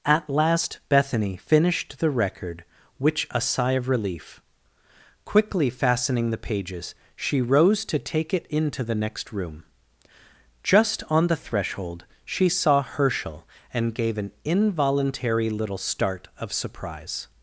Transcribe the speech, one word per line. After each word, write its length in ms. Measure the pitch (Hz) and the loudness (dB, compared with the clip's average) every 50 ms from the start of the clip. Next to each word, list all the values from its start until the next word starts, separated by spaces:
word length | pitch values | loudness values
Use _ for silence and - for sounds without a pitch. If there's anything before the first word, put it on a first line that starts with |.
| _ | _
At 240 | - 151 165 - - | 2 2 2 2 -2
last 500 | 139 147 156 165 165 170 - - - - _ _ | 0 2 4 4 2 2 0 -4 -8 -14 _ _
Bethany 480 | 139 139 139 - - 113 107 98 92 | 4 4 4 2 0 -2 0 -2 -4
finished 640 | 90 - - 156 151 165 180 175 - - - - - | -6 0 4 4 4 4 4 0 -2 -6 -10 -6 -2
the 120 | 165 156 | -2 0
record, 520 | 139 123 104 92 - - - 87 85 85 - _ _ _ _ _ _ _ | 2 2 0 0 -2 -6 -8 -8 -8 -10 -14 _ _ _ _ _ _ _
which 280 | 127 156 156 - - - | 0 0 0 0 -8 -4
a 100 | - 117 | -4 -4
sigh 320 | - - - - 123 127 | -2 -2 -2 0 0 0
of 160 | 131 131 123 127 | 0 0 0 0
relief. 520 | 131 120 104 98 87 80 - - - - _ _ _ _ _ _ _ _ _ _ _ - - - _ _ _ | 0 0 0 -2 -4 -6 -10 -16 -20 -20 _ _ _ _ _ _ _ _ _ _ _ -20 -20 -20 _ _ _
Quickly 440 | - - 208 214 214 - 185 151 120 | 2 2 2 2 4 -2 0 0 0
fastening 640 | - - 135 127 123 120 - - 131 120 117 117 | 0 0 0 2 2 0 0 -2 0 0 0 0
the 60 | 113 | -2
pages, 580 | 110 - - 113 101 92 90 92 87 85 - - _ _ _ _ | -4 -4 -4 -4 -4 -4 -6 -8 -10 -10 -12 -16 _ _ _ _
she 240 | - - - 147 135 | -8 -4 -2 0 0
rose 440 | 123 120 135 143 165 190 214 202 - | 2 4 4 6 6 6 4 2 -2
to 140 | - - 139 | -4 -4 -4
take 340 | - - - 156 160 - | -4 -2 -2 -2 0 0
it 140 | - 170 - - | -2 -4 -4 -2
into 340 | 151 156 156 151 - - | -2 0 0 0 -2 -2
the 120 | 123 110 113 | -2 -2 0
next 380 | 107 107 107 - - - - | 0 0 -2 -4 -8 -12 -6
room. 300 | 110 101 92 82 78 76 - _ _ _ _ _ _ _ _ _ _ - - - _ _ _ _ _ _ | -4 -4 -4 -4 -6 -12 -16 _ _ _ _ _ _ _ _ _ _ -20 -20 -20 _ _ _ _ _ _
Just 400 | - - 180 208 226 - - - - - | 0 4 4 4 4 4 -2 -6 -4 0
on 180 | 156 160 170 | 2 2 4
the 100 | 165 - | 2 0
threshold 680 | - - - 120 104 92 - - - 95 85 87 85 - _ - _ _ | -2 -4 -2 -2 -2 -2 -2 -6 -6 -6 -6 -8 -10 -12 _ -20 _ _
she 220 | - - - 190 180 | -10 -2 0 2 2
saw 340 | - - - 165 143 139 | 2 2 2 4 4 4
Herschel, 640 | 135 - - - 143 131 - - - 82 78 82 - _ - - - _ | 2 -2 -2 0 0 0 0 -2 -6 -8 -10 -12 -18 _ -20 -20 -20 _
and 220 | - 120 113 117 113 | -2 -2 -2 -2 -2
gave 240 | - 117 113 107 104 | 0 -2 0 0 -2
an 140 | 101 98 _ _ _ | -4 -6 _ _ _
involuntary 1040 | 151 170 196 214 214 180 156 143 135 139 143 139 135 127 - - 117 113 117 113 113 | -2 0 2 2 2 2 0 0 2 2 0 0 -2 -2 -2 -2 0 0 2 0 0
little 300 | 107 104 110 101 98 92 | 0 -2 -2 -4 -4 -4
start 500 | - - - - 120 98 95 90 - - _ | -4 -6 -2 0 0 -2 -2 -6 -10 -20 _
of 160 | - 117 98 | -10 -8 -6
surprise. 760 | - - - 113 - - - 87 78 76 78 80 - - - - _ _ | -4 -4 -6 -6 -8 -8 -10 -8 -8 -10 -10 -10 -10 -10 -10 -14 _ _